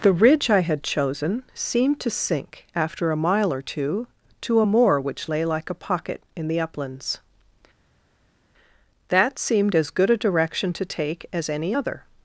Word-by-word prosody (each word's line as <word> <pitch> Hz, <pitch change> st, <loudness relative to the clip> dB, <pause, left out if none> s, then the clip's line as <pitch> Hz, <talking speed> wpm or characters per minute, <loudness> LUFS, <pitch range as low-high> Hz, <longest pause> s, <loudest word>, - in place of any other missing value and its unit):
The 200 Hz, -3 st, +6 dB
ridge 245 Hz, -, +6 dB
I 200 Hz, -3 st, +6 dB
had 155 Hz, -4 st, -1 dB
chosen 150 Hz, -, -1 dB
seemed 265 Hz, +4 st, +1 dB
to 240 Hz, -, -2 dB
sink 165 Hz, -, -3 dB
after 165 Hz, 0 st, -1 dB
a 155 Hz, 0 st, -1 dB
mile 190 Hz, +2 st, +2 dB
or 130 Hz, -, -5 dB
two 150 Hz, -, -4 dB, 0.3 s
to 230 Hz, -1 st, +3 dB
a 220 Hz, -, +5 dB
moor 215 Hz, -, +5 dB
which 140 Hz, +3 st, -6 dB
lay 160 Hz, +1 st, -1 dB
like 160 Hz, +2 st, -3 dB
a 175 Hz, -, -6 dB
pocket 180 Hz, -3 st, -4 dB
in 160 Hz, -1 st, -5 dB
the 165 Hz, +1 st, 0 dB
uplands. 140 Hz, -5 st, -5 dB, 1.9 s
That 205 Hz, +9 st, +4 dB
seemed 205 Hz, -4 st, +2 dB
as 155 Hz, -3 st, +2 dB
good 190 Hz, +5 st, +2 dB
a 235 Hz, -, +5 dB
direction 180 Hz, -3 st, +1 dB
to 190 Hz, -, -4 dB
take 160 Hz, -1 st, -5 dB
as 165 Hz, -3 st, -3 dB
any 155 Hz, +7 st, -2 dB
other. 280 Hz, +1 st, -3 dB
170 Hz, 170 wpm, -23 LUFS, 155-210 Hz, 1.9 s, The